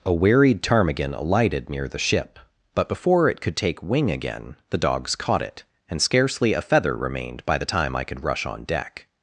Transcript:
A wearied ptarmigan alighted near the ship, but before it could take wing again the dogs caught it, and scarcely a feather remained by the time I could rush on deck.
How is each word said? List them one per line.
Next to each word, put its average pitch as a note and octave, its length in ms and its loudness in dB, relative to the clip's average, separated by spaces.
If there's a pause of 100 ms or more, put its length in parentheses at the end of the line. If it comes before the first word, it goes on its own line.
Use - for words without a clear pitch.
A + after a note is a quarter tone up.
A F#2 100 2
wearied A2 500 6
ptarmigan D2 500 2
alighted D#2 560 0
near C#2 180 -4
the C#2+ 120 -8
ship, - 400 -2 (340)
but - 160 0
before F3 400 2
it - 100 -4
could - 160 -4
take E2+ 280 -2
wing A#2 260 0
again B1 460 -6 (160)
the F#2+ 60 -2
dogs C2+ 380 0
caught - 280 0
it, - 200 -12 (260)
and E2 120 -4
scarcely B2+ 520 2
a D2+ 80 -2
feather F2 360 2
remained B1 480 -6
by D2+ 140 2
the C#2 80 -2
time C#2 320 -2
I C2 80 -4
could C2+ 180 -10
rush C#2 240 -4
on A1 160 -8
deck. - 460 -6 (140)